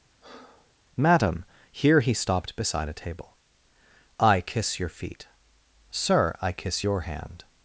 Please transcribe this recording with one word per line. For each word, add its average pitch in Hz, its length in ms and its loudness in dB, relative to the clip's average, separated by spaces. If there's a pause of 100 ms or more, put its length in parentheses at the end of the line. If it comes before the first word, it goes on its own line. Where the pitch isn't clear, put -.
(960)
"Madam!" 120 500 4 (240)
(here 151 300 6
he 117 120 0
stopped - 420 -2
beside 78 320 -4
a 76 80 -8
table) - 440 -12 (800)
"I 101 240 4
kiss - 380 -6
your 87 80 -4
feet." - 400 -12 (640)
"Sir, 131 500 0
I 92 120 -2
kiss - 300 -6
your 101 200 -2
hand." 82 440 -10 (200)